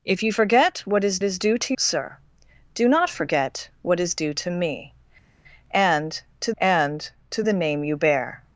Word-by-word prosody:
If 190 +2 -1
you 220 -1 +1
forget 235 - +4
what 205 0 +1
is 200 -2 +1
is 195 -2 -1
due 215 +4 +1
to 265 +2 -2
sir, - - -1 0.5
do 235 +1 +2
not 330 +7 +4
forget 140 - -2
what 180 0 0
is 175 -1 -1
due 155 -2 -3
to 180 +4 -3
me, 175 -4 -5 0.7
and 160 -5 +2 0.2
to 230 - -2
and 150 -6 +1 0.2
to 220 - -3
the 215 0 +1
name 150 -5 -1
you 150 0 -2
bear." 145 -5 0
185 Hz, 175 wpm, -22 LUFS, 155-220 Hz, 0.7 s, forget